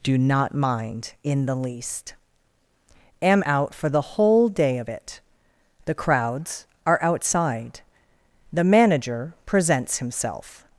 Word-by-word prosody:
Do 135 Hz, -1 st, +2 dB
not 135 Hz, +1 st, +2 dB
mind 115 Hz, -5 st, -3 dB
in 140 Hz, -2 st, -1 dB
the 135 Hz, 0 st, -2 dB
least. 125 Hz, -1 st, -7 dB, 1.1 s
Am 195 Hz, +2 st, +5 dB
out 145 Hz, -1 st, 0 dB
for 155 Hz, -, -3 dB
the 150 Hz, 0 st, +2 dB
whole 220 Hz, +8 st, +4 dB
day 140 Hz, -, 0 dB
of 120 Hz, -1 st, -8 dB
it. 115 Hz, -, -12 dB, 0.7 s
The -, -, -2 dB
crowds 125 Hz, +8 st, -2 dB, 0.2 s
are 165 Hz, +1 st, +4 dB
outside. 165 Hz, -7 st, -1 dB, 0.7 s
The 170 Hz, +1 st, +1 dB
manager 160 Hz, -, +3 dB
presents 170 Hz, -, +1 dB
himself. 120 Hz, -3 st, -7 dB
140 Hz, 120 wpm, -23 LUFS, 125-170 Hz, 1.1 s, Am